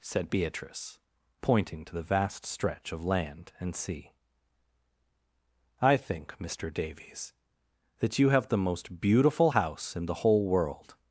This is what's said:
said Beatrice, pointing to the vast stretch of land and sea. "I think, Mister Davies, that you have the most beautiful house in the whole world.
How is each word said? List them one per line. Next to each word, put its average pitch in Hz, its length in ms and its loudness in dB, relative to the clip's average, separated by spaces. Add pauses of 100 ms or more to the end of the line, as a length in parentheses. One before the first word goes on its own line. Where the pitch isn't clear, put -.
said 87 300 -4
Beatrice, - 680 -6 (420)
pointing 92 440 0
to - 80 -14
the 85 80 -4
vast 98 440 -2
stretch - 460 -6
of 82 140 -8
land 87 540 -2
and 90 160 -6
sea. - 360 -10 (1700)
"I 135 160 6
think, - 460 -6
Mister 82 300 -6
Davies, - 640 -8 (640)
that - 200 -2
you 139 120 6
have 135 180 2
the 98 180 2
most 90 340 -4
beautiful 135 520 4
house 87 460 -2
in 85 100 -4
the 82 160 -4
whole 107 240 4
world. 87 520 -2 (140)